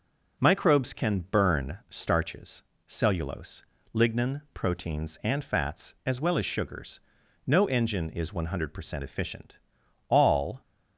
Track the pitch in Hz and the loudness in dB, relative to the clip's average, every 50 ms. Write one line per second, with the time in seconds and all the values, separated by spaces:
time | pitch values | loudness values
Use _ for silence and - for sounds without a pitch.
0 | _ _ _ _ _ _ _ _ 127 147 190 - - 180 147 143 127 - - - | _ _ _ _ _ _ _ _ 4 4 4 4 4 6 6 6 4 0 -4 -2
1 | - 110 104 95 82 - - 104 98 92 80 71 67 65 82 - _ _ - - | 0 0 0 0 -2 2 2 4 4 6 4 2 0 -4 -8 -10 _ _ -10 -8
2 | - - 87 82 82 - - - - - - - _ _ _ _ _ - - - | -2 0 0 0 0 -2 -8 -12 -12 -12 -12 -12 _ _ _ _ _ -10 -4 0
3 | 127 107 98 87 76 65 - - - - - - _ _ _ _ _ _ - 110 | 2 2 2 0 -2 -4 -6 -8 -10 -12 -12 -12 _ _ _ _ _ _ 2 4
4 | 117 120 110 117 123 127 139 147 - _ _ - - 92 87 90 - 85 78 76 | 4 4 4 0 -2 -2 -2 -6 -10 _ _ -4 -2 -2 -2 -2 -2 -4 -2 -2
5 | 78 78 - - - 107 135 147 - - - 90 71 71 - - - - - _ | -2 -4 -6 -4 -2 -2 -2 -2 -4 -2 -2 -2 -2 -2 -4 -6 -10 -10 -10 _
6 | _ 131 127 123 143 170 180 127 98 - - - 87 - - - - - - - | _ -4 -4 -2 -2 0 0 0 -2 -2 -2 -4 -4 -4 -8 -12 -10 -12 -12 -14
7 | _ _ _ _ _ _ _ _ _ - 135 180 208 - 131 123 117 110 110 92 | _ _ _ _ _ _ _ _ _ 2 4 4 4 4 2 0 0 2 0 -2
8 | 82 80 - 85 82 80 - 90 82 82 98 90 80 71 - - - - - 73 | -2 -2 -2 -4 -4 -4 -2 -4 -4 -2 -2 -2 -4 -4 -4 -10 -8 -6 -6 -6
9 | 69 67 - - 90 - - - - - - _ _ _ _ _ _ _ _ _ | -8 -6 -4 -4 -4 -4 -6 -12 -16 -20 -20 _ _ _ _ _ _ _ _ _
10 | _ _ 117 143 143 107 78 69 69 82 113 135 _ _ _ _ _ _ _ | _ _ 4 6 6 6 4 2 0 -4 -8 -10 _ _ _ _ _ _ _